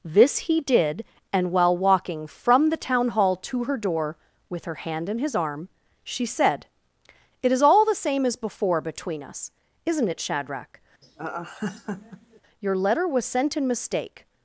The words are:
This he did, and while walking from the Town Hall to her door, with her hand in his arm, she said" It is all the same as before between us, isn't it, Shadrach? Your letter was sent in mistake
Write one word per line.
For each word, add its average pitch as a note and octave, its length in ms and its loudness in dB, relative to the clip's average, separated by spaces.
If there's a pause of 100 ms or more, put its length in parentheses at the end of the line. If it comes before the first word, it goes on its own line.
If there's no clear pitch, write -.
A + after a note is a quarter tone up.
This E3+ 360 6
he D#4+ 220 0
did, F3+ 440 0 (260)
and F3+ 200 0
while F3 260 4
walking F3+ 480 0
from C4 440 4
the D#4 80 0
Town B3 320 0
Hall F#3+ 260 2
to A#3+ 300 -6
her C4+ 120 -2
door, E3 400 -2 (320)
with F3 160 -8
her E3 100 -6
hand E3 320 -6
in A3 120 -4
his C4 160 -4
arm, D#3 340 -4 (340)
she - 220 -6
said" G3+ 400 0 (760)
It B3+ 80 4
is B3+ 100 2
all F4+ 240 6
the G#4+ 120 0
same C#4 280 -2
as A#3+ 120 0
before F3+ 440 -2
between D#3 420 -8
us, - 280 -14 (340)
isn't D#4 240 0
it, E3 120 -4
Shadrach? C#3+ 600 -6 (1800)
Your G3 160 -2
letter A3+ 320 0
was C4+ 180 -2
sent C#4 300 -2
in C#4 120 -2
mistake - 580 -6 (180)